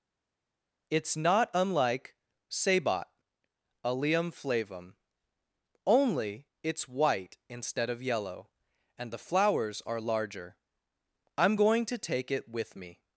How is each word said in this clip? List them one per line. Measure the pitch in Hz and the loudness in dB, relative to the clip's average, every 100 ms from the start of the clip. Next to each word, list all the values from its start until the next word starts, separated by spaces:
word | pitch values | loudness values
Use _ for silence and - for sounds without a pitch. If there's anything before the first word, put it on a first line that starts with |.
| _ _ _ _ _ _ _ _ _ | _ _ _ _ _ _ _ _ _
"It's | 160 - 156 | -2 -2 0
not | 160 202 240 | 2 4 2
unlike | 180 190 170 123 131 - _ _ _ _ | 0 2 2 2 0 -6 _ _ _ _
sabot | - 196 185 131 92 - _ _ _ _ _ _ _ | -2 2 4 2 0 -4 _ _ _ _ _ _ _
(Allium | 127 127 147 165 170 | -4 0 0 0 -2
flavum), | - 139 120 98 90 90 _ _ _ _ _ _ _ _ _ - | -6 -2 -2 -2 -10 -14 _ _ _ _ _ _ _ _ _ 4
only | 240 277 151 107 107 - _ | 4 4 2 -2 -6 -14 _
it's | 160 156 - | -4 -4 -6
white | 127 151 104 92 - _ | 0 2 2 -4 -18 _
instead | 120 - - 117 | -10 -6 -4 -2
of | 120 | -2
yellow, | 127 113 101 92 98 _ _ _ _ - | -2 -2 -2 -10 -16 _ _ _ _ -12
and | 120 | -10
the | 107 | -10
flowers | - 180 208 156 107 104 | -2 2 2 2 -2 -6
are | - 117 | -6 -4
larger. | 110 110 107 101 87 _ _ _ _ _ _ _ _ - | -2 -2 -2 -8 -14 _ _ _ _ _ _ _ _ 0
I'm | 185 | 2
going | 208 208 226 | 4 4 4
to | 226 247 | 0 -6
take | - 131 127 | -2 -4 -2
it | 135 - | -6 -4
with | 117 107 | -6 -6
me." | 98 90 87 _ | -10 -14 -16 _